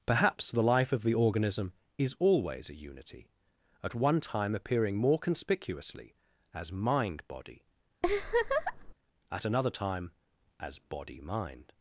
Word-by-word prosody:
Perhaps - - +4
the 115 -1 +2
life 125 +2 +4
of 130 -5 0
the 115 0 +3
organism 105 -4 +2 0.2
is 135 -2 0
always 175 - +2
a - - -15
unity, 70 -3 -16 0.6
at - - -5
one 145 +7 +3
time 105 -8 -2
appearing 110 -2 0
more 135 +9 +4
conspicuously 175 +4 -3 0.4
as 80 +1 -8
Mind 105 - 0
body, 65 -1 -14 1.7
at - - -5
another 125 +3 +1
time 95 -3 -4 0.5
as - - -9
Body - - -11
mind. 80 - -7
110 Hz, 125 wpm, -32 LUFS, 95-130 Hz, 1.7 s, Perhaps